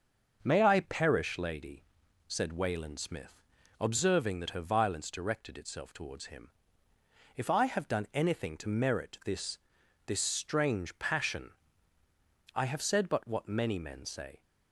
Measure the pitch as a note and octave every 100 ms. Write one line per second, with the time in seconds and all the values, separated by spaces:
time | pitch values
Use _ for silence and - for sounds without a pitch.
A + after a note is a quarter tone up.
0 | _ _ _ _ B2+ E3+ G#3+ G3 - -
1 | D#3+ G#2 - - F2 D#2 C#2+ C#2+ _ _
2 | _ _ _ - F2 E2 F#2 E2+ D#2 C#2+
3 | - D#2 C2 - _ _ _ _ A2 A2
4 | F#3 F3+ A2 F2+ E2+ F#2 E2 A2 G#2+ D#2+
5 | - - F2+ A2 - C#2+ - E2 C#2 -
6 | D2+ C#2 - C2+ A#1+ _ _ _ _ _
7 | _ _ - - B2 F#3 C4 - D3 A2
8 | G2+ C#3 E3+ D#3+ - D#2 G#2+ A2 C3 G#2+
9 | D2 - - F#2+ - - _ _ _ _
10 | - G2+ - - - D3+ D3 G#2+ F2 -
11 | - D#3 - D2+ B1+ _ _ _ _ _
12 | _ _ _ _ - - B2+ - - G3+
13 | F#3+ C#3+ - A2 - G#2+ A#2 F#2+ D#2 C2+
14 | - - C2+ C#2 _ _ _